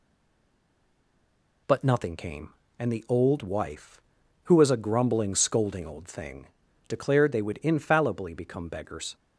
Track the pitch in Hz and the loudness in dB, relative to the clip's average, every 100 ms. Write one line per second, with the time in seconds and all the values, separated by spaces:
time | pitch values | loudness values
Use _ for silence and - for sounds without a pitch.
0 | _ _ _ _ _ _ _ _ _ _ | _ _ _ _ _ _ _ _ _ _
1 | _ _ _ _ _ _ - 139 135 123 | _ _ _ _ _ _ 0 2 4 0
2 | 90 85 90 73 76 _ _ - 120 113 | -2 -8 -10 -12 -14 _ _ -6 -4 -4
3 | - 120 127 143 101 101 78 76 - - | -2 2 2 0 -2 -6 -6 -10 -18 -20
4 | _ _ _ _ - 170 139 123 104 113 | _ _ _ _ 4 6 8 4 0 0
5 | 123 113 101 92 - 117 104 95 78 76 | 2 0 0 0 0 0 0 -4 -10 -14
6 | 90 - 76 67 - _ _ _ _ 113 | -14 -12 -12 -12 -20 _ _ _ _ -6
7 | - 143 147 117 104 104 156 156 - 160 | 2 4 4 2 -4 -4 0 -2 2 2
8 | 143 92 92 82 82 92 82 80 73 80 | 2 -4 -8 -10 -12 -10 -10 -10 -12 -12
9 | - - _ | -14 -16 _